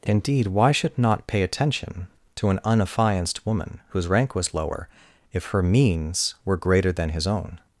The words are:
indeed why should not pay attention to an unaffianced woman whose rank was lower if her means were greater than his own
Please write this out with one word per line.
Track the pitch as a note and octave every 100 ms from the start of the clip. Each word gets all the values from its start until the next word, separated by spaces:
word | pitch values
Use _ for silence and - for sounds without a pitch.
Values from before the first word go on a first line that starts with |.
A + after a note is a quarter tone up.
indeed | - G#2 C#3+ C#3 G2+
why | G2 B2+
should | D3 D#3+ -
not | A#2 G#2+ -
pay | G#2
attention | F#2 - D3 - - F#2 F2+ _ _
to | - G#2
an | F#2+
unaffianced | G#2+ A2+ F#2+ - A2 F#2+ E2+ -
woman | - A2 - - _
whose | F#2+ E2+
rank | G2 C3+
was | - F2
lower | E2 D#2 - - _ - _ _
if | F2+ -
her | G2+
means | F2+ A2+ C3 E2 D#2 F2 - -
were | - F#2
greater | F#2 F#2 F#2
than | F2 D#2+
his | D#2+ E2+
own | G#2 - E2+ _ _